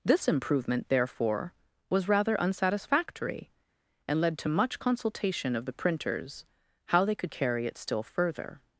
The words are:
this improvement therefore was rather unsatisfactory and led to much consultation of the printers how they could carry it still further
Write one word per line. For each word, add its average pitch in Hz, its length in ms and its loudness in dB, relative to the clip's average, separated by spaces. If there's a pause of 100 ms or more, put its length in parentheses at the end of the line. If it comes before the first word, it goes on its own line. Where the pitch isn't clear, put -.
this 269 240 4
improvement 131 600 0
therefore 123 640 0 (360)
was 185 180 0
rather 208 340 2
unsatisfactory - 1080 -2 (560)
and 156 140 2
led 165 180 2
to - 100 -4
much 185 320 0
consultation 208 800 -2
of 117 100 -2
the - 80 -4
printers 139 720 -4 (400)
how 180 200 4
they 208 100 0
could 175 160 -6
carry 120 360 0
it - 100 -6
still 110 280 -4
further - 580 -4 (180)